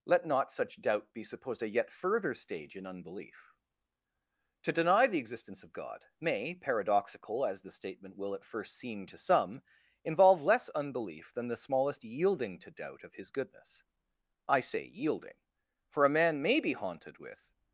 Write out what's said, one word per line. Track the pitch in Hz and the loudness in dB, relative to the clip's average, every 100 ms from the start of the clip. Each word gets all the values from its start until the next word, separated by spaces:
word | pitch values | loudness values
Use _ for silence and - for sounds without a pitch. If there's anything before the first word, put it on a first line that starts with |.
Let | - 175 | 4 2
not | 170 135 135 | 4 0 0
such | - 120 - | -2 -4 -2
doubt | 123 107 - | 0 0 -2
be | 113 | -12
supposed | 107 113 135 113 | -10 -8 -8 -6
a | 110 | 0
yet | 113 110 | 0 0
further | - 180 220 185 | -4 -2 0 -2
stage | 120 - 87 73 | -6 -8 -10 -8
in | 95 95 | -12 -10
unbelief. | 92 82 95 82 - - _ _ _ _ _ _ _ _ _ _ _ | -10 -10 -12 -14 -20 -20 _ _ _ _ _ _ _ _ _ _ _
To | - | -2
deny | 165 170 202 254 | 2 4 6 6
the | 180 | 2
existence | 113 113 - 92 | -2 -10 -10 -14
of | 85 | -12
God | - 65 53 _ _ | -10 -8 -10 _ _
may, | 165 110 131 | -2 -2 -4
paradoxical | 180 143 113 101 101 - - - 113 | -6 -2 -2 4 2 2 -14 -6 -2
as | 120 98 | -2 -4
the | 92 | -10
statement | - 98 90 95 | -8 -8 -10 -14
will | 95 98 | -8 -6
at | 98 | -6
first | - 113 98 - | -6 -6 -4 -6
seem | 127 107 90 | -6 -8 -8
to | - | -8
some, | - 170 92 123 _ _ _ _ | 2 4 2 -6 _ _ _ _
involve | - 160 190 180 | -4 8 8 8
less | 147 240 - | 6 2 2
unbelief | 156 143 127 104 78 - | -4 -2 -4 -6 -8 -10
than | 120 120 | -6 -4
the | |
smallest | 113 - 131 139 135 | -4 0 0 0 -2
yielding | 113 123 185 180 110 87 | -10 0 0 0 -4 -6
to | - | -14
doubt | - 73 67 | -12 -10 -10
of | - | -16
his | - 95 | -14 -8
goodness. | 135 131 - - - _ _ _ _ _ _ - | -6 -6 -10 -20 -20 _ _ _ _ _ _ 2
I | 139 | 2
say | - - 139 | 2 -4 -6
yielding; | 170 151 98 78 - _ _ _ _ _ | -4 -2 -2 -6 -20 _ _ _ _ _
for | 151 143 | 4 4
a | 151 | 6
man | 165 151 | 4 2
may | 160 302 | 2 2
be | 190 | 2
haunted | - 95 82 - - | -2 -6 -6 -14 -14
with | 65 - - _ _ | -16 -16 -20 _ _